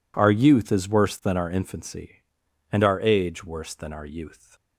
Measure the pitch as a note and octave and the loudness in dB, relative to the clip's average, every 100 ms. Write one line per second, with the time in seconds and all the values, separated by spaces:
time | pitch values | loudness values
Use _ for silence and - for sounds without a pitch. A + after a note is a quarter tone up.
0 | _ - G#2 G#2+ C#3+ C3+ - G2+ F#2+ G#2+ | _ 2 4 6 6 4 2 -4 0 0
1 | G2+ - G2+ F2+ E2+ F#2 F#2 E2 - E2+ | 0 -2 -4 -2 -2 -4 -6 -10 -14 -16
2 | E2 _ _ _ _ _ _ G#2 G#2 F#2 | -16 _ _ _ _ _ _ 2 2 2
3 | A2 G#2 F2+ E2 F2 D#2+ D#2 - D#2+ D2+ | 2 2 0 -8 -12 -12 -12 -14 -12 -12
4 | D2 D#2+ D2+ - _ _ _ | -12 -12 -14 -16 _ _ _